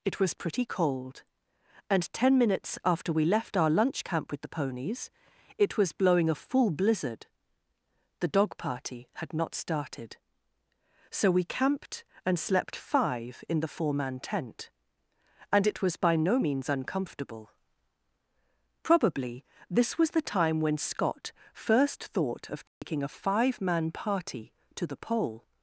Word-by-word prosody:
It 195 - -2
was 190 -4 +3
pretty 180 +9 -3
cold, 135 - -2 0.7
and 185 -3 +2
ten 260 +2 +5
minutes 225 -7 +2
after 175 -2 +1
we 155 -1 +3
left 215 +5 +1
our 160 -4 +4
lunch 220 - +2
camp 165 -4 -3
with 145 - -6
the - - -12
ponies 140 - -4 0.5
it 410 -9 +3
was 195 -7 +3
blowing 180 -3 +4
a 160 - +3
full 245 - +2
blizzard. 165 - 0 0.9
The 175 - +1
dog 200 +6 +2
party 125 0 -6
had 160 - -8
not 165 0 -2
started, 145 - -5 0.9
so 195 - +3
we 180 0 +4
camped 280 - -1 0.2
and 180 -2 +2
slept 185 +2 0
five 125 - -1
in 165 -1 +1
the 160 - -2
four 155 -1 -2
man 135 -2 -2
tent, 140 - -6 0.8
and 205 0 +6
it 210 - -1
was 180 -3 +1
by 170 -1 +4
no 175 +11 +3
means 140 - -1
uncomfortable. 140 - -4 1.3
Probably 135 - +3 0.3
this 240 +7 +2
was 325 -2 +4
the 320 -2 0
time 160 -4 +2
when 155 -1 +2
Scott - - -2 0.2
first 255 +6 +2
thought - - -3
of - - -8
taking 150 -4 -6
a 140 - -3
five 225 - 0
man 170 -3 0
party 175 - -5 0.2
to 175 - -3
the 140 -3 -8
Pole. 165 - -3
170 Hz, 150 wpm, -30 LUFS, 145-210 Hz, 1.3 s, and